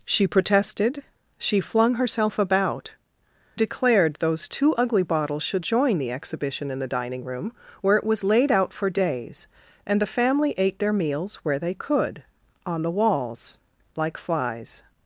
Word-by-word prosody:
She 200 Hz, -, +3 dB
protested, 205 Hz, +7 st, +2 dB, 0.3 s
she 205 Hz, -, +1 dB
flung 225 Hz, +5 st, +3 dB
herself 230 Hz, -4 st, 0 dB
about, 195 Hz, -1 st, 0 dB, 0.6 s
declared 220 Hz, -7 st, +3 dB
those 160 Hz, +1 st, -2 dB
two 295 Hz, +3 st, +2 dB
ugly 235 Hz, -5 st, +2 dB
bottles 150 Hz, -3 st, -1 dB
should 185 Hz, -1 st, -2 dB
join 230 Hz, -, +2 dB
the 130 Hz, -4 st, -3 dB
exhibition 140 Hz, +2 st, -5 dB
in 130 Hz, -, -5 dB
the 135 Hz, -, -3 dB
dining 125 Hz, 0 st, -4 dB
room, 130 Hz, -, -6 dB, 0.3 s
where 200 Hz, +1 st, +4 dB
it -, -, -1 dB
was 220 Hz, -1 st, 0 dB
laid 230 Hz, +8 st, +4 dB
out 190 Hz, -1 st, +2 dB
for 195 Hz, -, -2 dB
days, 175 Hz, -11 st, -3 dB, 0.4 s
and 205 Hz, +1 st, +1 dB
the 210 Hz, -, -2 dB
family 270 Hz, +4 st, +2 dB
ate 190 Hz, 0 st, +1 dB
their 210 Hz, 0 st, 0 dB
meals 175 Hz, 0 st, -2 dB
where 145 Hz, -3 st, 0 dB
they 170 Hz, +5 st, -3 dB
could, 285 Hz, +9 st, -2 dB, 0.4 s
on 170 Hz, -3 st, -3 dB
the 165 Hz, -, -1 dB
walls, 170 Hz, -, -1 dB, 0.4 s
like 160 Hz, 0 st, -2 dB
flies. 125 Hz, -9 st, -5 dB
195 Hz, 160 wpm, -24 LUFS, 155-220 Hz, 0.6 s, where